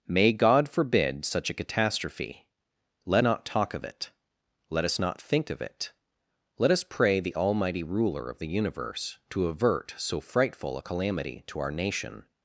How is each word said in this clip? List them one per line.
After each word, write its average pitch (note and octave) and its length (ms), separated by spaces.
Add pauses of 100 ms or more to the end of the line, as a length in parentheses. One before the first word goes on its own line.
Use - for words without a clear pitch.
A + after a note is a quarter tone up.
"May G2 260
God A#2+ 340
forbid D#2+ 580
such - 240
a F2 40
catastrophe! - 920 (580)
Let G2 180
not A#2+ 260
talk - 280
of C#2+ 100
it. - 260 (600)
Let D#2+ 140
us - 140
not F2+ 220
think D3+ 300
of - 100
it. - 320 (680)
Let B2 120
us F3+ 140
pray G2 360
the F2 160
Almighty F#2 460
Ruler D#2+ 480
of B1 80
the E2 100
Universe D#2+ 680 (120)
to F#2 160
avert E2+ 520
so - 220
frightful D#2 580
a C2+ 40
calamity F2 680
to - 120
our C#2 120
nation!" D2+ 540 (200)